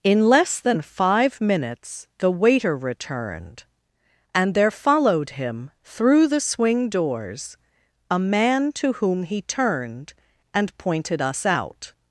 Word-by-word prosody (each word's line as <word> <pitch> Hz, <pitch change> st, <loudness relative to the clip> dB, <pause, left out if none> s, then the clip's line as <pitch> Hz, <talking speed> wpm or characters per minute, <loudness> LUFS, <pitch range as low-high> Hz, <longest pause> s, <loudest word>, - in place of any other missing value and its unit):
In 205 Hz, +2 st, +4 dB
less 275 Hz, +9 st, +5 dB
than 245 Hz, -9 st, 0 dB
five 200 Hz, -, +1 dB
minutes 175 Hz, -, -3 dB
the 185 Hz, -1 st, +2 dB
waiter 220 Hz, -, +3 dB
returned, 120 Hz, -, -9 dB, 0.7 s
and 185 Hz, +1 st, +1 dB
there 210 Hz, +1 st, +4 dB
followed 215 Hz, -, +2 dB
him 125 Hz, -1 st, -8 dB
through 290 Hz, +7 st, +3 dB
the 295 Hz, 0 st, +1 dB
swing 240 Hz, -3 st, 0 dB
doors 155 Hz, -, -5 dB, 0.5 s
a 180 Hz, -, +1 dB
man 240 Hz, +9 st, +1 dB
to 280 Hz, -2 st, -1 dB
whom 185 Hz, -3 st, 0 dB
he 205 Hz, +4 st, -5 dB
turned 145 Hz, -, -4 dB, 0.4 s
and 205 Hz, -2 st, -2 dB
pointed 160 Hz, -4 st, -3 dB
us 135 Hz, 0 st, -3 dB
out. -, -, -3 dB
195 Hz, 130 wpm, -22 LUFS, 145-235 Hz, 0.7 s, less